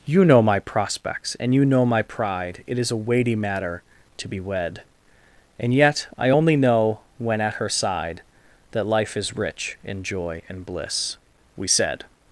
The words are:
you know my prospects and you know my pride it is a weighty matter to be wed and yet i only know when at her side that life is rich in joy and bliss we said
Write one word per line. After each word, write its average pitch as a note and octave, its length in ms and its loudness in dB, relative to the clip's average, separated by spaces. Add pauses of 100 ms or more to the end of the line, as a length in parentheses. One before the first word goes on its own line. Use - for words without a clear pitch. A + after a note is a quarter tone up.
you F3+ 200 6
know C3+ 160 10
my G#2+ 160 4
prospects - 800 -6
and B2 140 0
you C#3 100 4
know C3 220 4
my A2+ 160 2
pride F#2 640 -6
it B2 140 -4
is A#2+ 100 -2
a B2 60 -2
weighty A#2 400 0
matter G2 480 -4 (340)
to - 100 -10
be F#2+ 120 -8
wed F#2 420 -6 (800)
and A#2+ 160 0
yet D3 320 4 (100)
i B2 140 2
only D#3 260 4
know A2+ 460 2 (160)
when A2+ 240 -2
at G#2+ 140 -2
her G#2 140 -4
side F2 520 -4 (500)
that G#2 160 -2
life G#2+ 300 0
is G2+ 180 -6
rich - 480 -6
in G2 220 -10
joy E2+ 420 -6
and F#2+ 180 -12
bliss - 520 -8 (400)
we G2 100 -6
said F2 380 -2 (280)